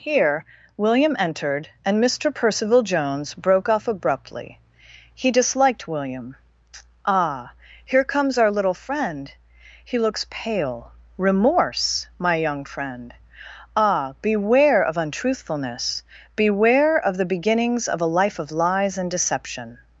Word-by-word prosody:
Here 165 - +1 0.3
William 245 +8 +3
entered 150 -4 -2 0.2
and 200 +3 +2
Mister 250 +5 +1
Percival 230 -1 +3
Jones 145 - -3
broke 190 +3 +2
off 215 0 +1
abruptly. 225 -6 -4 0.5
He 260 - 0
disliked 255 0 +2
William. 130 -5 -7 0.7
"Ah! - - 0 0.3
here 265 +1 +3
comes 275 -2 0
our 220 -2 +6
little 205 -2 0
friend. 180 - -6 0.5
He 245 - -3
looks 220 -2 -1
pale. 145 - -5 0.3
Remorse, 195 - +2
my 175 -2 +1
young 145 -3 -3
friend? 130 -4 -9 0.6
Ah, 195 -11 +2
beware 220 +7 +4
of 160 +1 -1
untruthfulness. 150 - -3 0.3
Beware 230 +9 +4
of 200 - -1
the 190 -1 -2
beginnings 230 +5 0
of - - -3
a 165 -1 0
life 190 +2 +1
of 155 -2 -7
lies 190 +4 0
and 180 -1 -4
deception." 125 -8 -3
195 Hz, 125 wpm, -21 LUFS, 155-235 Hz, 0.7 s, our